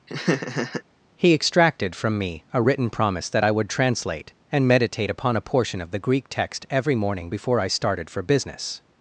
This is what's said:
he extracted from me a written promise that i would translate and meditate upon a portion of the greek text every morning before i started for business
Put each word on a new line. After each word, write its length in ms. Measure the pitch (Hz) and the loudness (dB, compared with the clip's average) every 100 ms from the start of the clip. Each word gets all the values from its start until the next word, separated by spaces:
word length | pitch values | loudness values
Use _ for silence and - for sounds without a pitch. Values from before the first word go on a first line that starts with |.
| _ - - 135 - 127 123 - _ _ _ _ | _ -4 0 0 -2 -6 -6 -8 _ _ _ _
he 160 | 180 | 4
extracted 640 | 156 - 175 170 - 95 85 | 4 4 4 4 2 -6 -2
from 240 | 113 107 | -2 0
me 240 | 92 80 _ | -2 -6 _
a 80 | 131 | 2
written 300 | 117 139 120 | 2 2 -2
promise 400 | - 107 90 - | 0 0 0 -2
that 160 | 113 | 2
i 80 | 107 | 2
would 180 | 107 104 | 2 -2
translate 640 | - 131 117 - - - _ _ | 0 0 0 -4 -6 -10 _ _
and 160 | 147 127 | 2 4
meditate 440 | 127 117 - 98 | 4 2 0 -4
upon 260 | 95 127 110 | -2 0 -2
a 40 | |
portion 380 | - 131 110 95 | 0 0 0 -4
of 120 | 85 | -6
the 80 | 101 | -4
greek 260 | 131 135 - | 0 0 -2
text 380 | - 98 - - | -4 -4 -6 -4
every 240 | 135 131 | -2 0
morning 340 | 123 101 95 85 | 0 0 -2 -6
before 320 | 104 - 120 | -6 0 0
i 80 | 95 | 0
started 420 | - 107 92 82 | 0 -2 -2 -4
for 120 | 101 | -8
business 600 | 90 139 - - - - _ _ | 0 0 0 -10 -12 -12 _ _